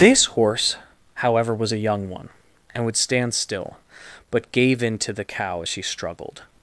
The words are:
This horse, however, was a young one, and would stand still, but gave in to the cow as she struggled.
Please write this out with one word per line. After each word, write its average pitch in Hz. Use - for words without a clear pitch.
This 247
horse, -
however, 117
was 110
a 110
young 104
one, -
and 120
would 113
stand 123
still, -
but -
gave 127
in 113
to 107
the 101
cow 92
as 85
she -
struggled. -